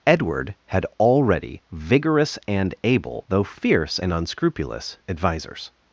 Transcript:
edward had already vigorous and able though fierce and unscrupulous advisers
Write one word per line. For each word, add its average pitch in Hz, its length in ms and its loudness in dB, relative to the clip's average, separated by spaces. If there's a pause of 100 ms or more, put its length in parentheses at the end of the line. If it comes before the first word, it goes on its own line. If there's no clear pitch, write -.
edward 80 500 0 (120)
had 92 180 0 (140)
already 110 640 2 (100)
vigorous 147 760 2
and 95 260 0 (100)
able 120 460 -2
though 98 140 2
fierce 101 560 0
and 90 160 -2
unscrupulous 82 840 -4 (100)
advisers 82 640 -4 (200)